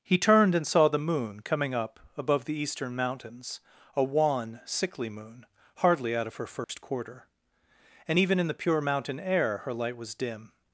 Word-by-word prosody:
He 185 Hz, -, +4 dB
turned 215 Hz, -1 st, +7 dB
and 165 Hz, -3 st, +1 dB
saw 155 Hz, -1 st, +7 dB
the 150 Hz, -1 st, 0 dB
moon 135 Hz, -10 st, -3 dB
coming 145 Hz, 0 st, -1 dB
up 110 Hz, -2 st, -4 dB, 0.2 s
above 145 Hz, -3 st, +1 dB
the 150 Hz, -, -3 dB
eastern 140 Hz, -4 st, -4 dB
mountains, 125 Hz, -1 st, -5 dB, 0.4 s
a 135 Hz, -, +3 dB
wan, 130 Hz, -5 st, +1 dB
sickly 185 Hz, -11 st, -3 dB
moon 110 Hz, +3 st, -15 dB, 0.3 s
hardly 160 Hz, -11 st, +3 dB
out 115 Hz, -1 st, -1 dB
of 110 Hz, -, -11 dB
her -, -, -6 dB
first -, -, -8 dB
quarter, -, -, -8 dB, 0.8 s
and 160 Hz, +2 st, +4 dB
even 190 Hz, 0 st, +5 dB
in 175 Hz, -2 st, +1 dB
the 150 Hz, -, -2 dB
pure 160 Hz, -3 st, +1 dB
mountain 140 Hz, -1 st, -2 dB
air 180 Hz, -, +1 dB
her 130 Hz, -, -7 dB
light 120 Hz, 0 st, -4 dB
was 115 Hz, -2 st, -9 dB
dim. 110 Hz, -2 st, -7 dB
135 Hz, 185 wpm, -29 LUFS, 115-155 Hz, 0.8 s, turned